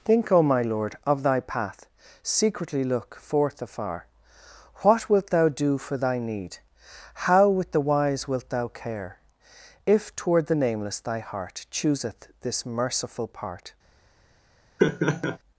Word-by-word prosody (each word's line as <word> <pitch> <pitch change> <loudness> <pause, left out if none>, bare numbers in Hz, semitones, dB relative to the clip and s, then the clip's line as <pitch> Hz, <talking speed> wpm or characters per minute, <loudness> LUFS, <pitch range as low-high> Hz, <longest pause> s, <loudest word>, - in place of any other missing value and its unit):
Think, 225 -1 +3
O 180 -2 +9
my 135 -5 +3
lord, 110 -2 -3
of 145 -1 +2
thy 135 -2 +3
path, - - -6 0.4
Secretly 170 -10 +1
look 125 -2 -3
forth 145 -3 -1
afar, - - -7 0.7
What 215 +2 +4
wilt 200 -1 +4
thou 165 -2 +5
do 145 -1 0
for 135 +1 -6
thy 130 -1 0
need? 110 -7 -6 0.6
How 190 +3 +6
with 185 -3 +1
the 155 - +3
wise 145 -1 +1
wilt 130 -3 -4
thou 120 -2 -2
care? 100 -6 -9 0.7
If 210 +1 +3
toward 170 -3 +2
the 165 - +2
nameless 110 -9 -1
thy 115 -1 -5
heart 100 -4 -9
Chooseth 135 -8 -2
this 125 +1 -3
merciful 120 +1 -3
part. - - -11
140 Hz, 135 wpm, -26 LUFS, 120-165 Hz, 0.7 s, O